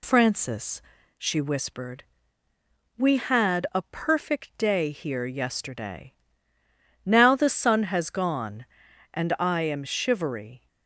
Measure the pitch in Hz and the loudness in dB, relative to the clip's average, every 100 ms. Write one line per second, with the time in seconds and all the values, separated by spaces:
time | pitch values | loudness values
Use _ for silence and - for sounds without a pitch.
0 | - 247 226 208 - 110 - - - _ | 4 6 6 4 -4 -6 -8 -12 -16 _
1 | _ _ - 156 143 139 - - 123 127 | _ _ -2 -2 0 -2 -4 -10 -12 -12
2 | _ _ _ _ _ _ _ _ _ - | _ _ _ _ _ _ _ _ _ 0
3 | 269 269 - 247 202 180 - 190 - - | 2 2 2 2 2 0 -2 -4 -4 -8
4 | - 311 - 294 - - 214 190 156 143 | 0 0 0 -6 -6 -2 0 2 0 -4
5 | 156 127 123 131 127 - - 123 107 85 | -4 -4 -4 -4 -6 -6 -10 -8 -8 -10
6 | 131 _ _ _ _ _ _ _ _ _ | -16 _ _ _ _ _ _ _ _ _
7 | 185 226 247 269 294 - 247 220 196 180 | 2 6 6 6 2 2 2 2 0 -2
8 | 156 - 185 143 110 104 - _ - - | -2 -2 -2 -2 -4 -8 -16 _ -20 -20
9 | _ - 165 - 180 170 160 143 139 - | _ -4 -2 0 0 0 -2 -4 -6 -4
10 | - 226 160 117 107 123 _ _ | 0 0 -2 -4 -10 -20 _ _